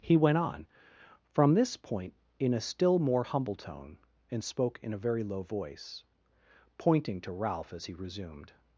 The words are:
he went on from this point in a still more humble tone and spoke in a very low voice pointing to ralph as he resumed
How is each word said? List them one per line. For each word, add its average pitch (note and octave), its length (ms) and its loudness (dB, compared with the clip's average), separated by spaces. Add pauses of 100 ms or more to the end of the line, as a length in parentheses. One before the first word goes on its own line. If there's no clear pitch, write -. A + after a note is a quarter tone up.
he E3 160 4
went D#3 220 6
on E3 260 -4 (640)
from D3 240 6
this A#3+ 240 2
point F#2 360 -8 (260)
in B2+ 160 2
a A#2 60 0
still F3+ 360 2
more B2+ 260 2
humble B2 340 -2
tone D2 420 -14 (340)
and A#2 120 -4
spoke - 380 -4
in A2+ 120 -8
a G#2 40 -6
very A2+ 280 -2
low G2 180 -6
voice F2+ 640 -10 (720)
pointing D#3 420 2
to F2+ 140 -8
ralph F#2 400 -4
as E2+ 140 -10
he G2 60 -10
resumed F2 600 -12 (240)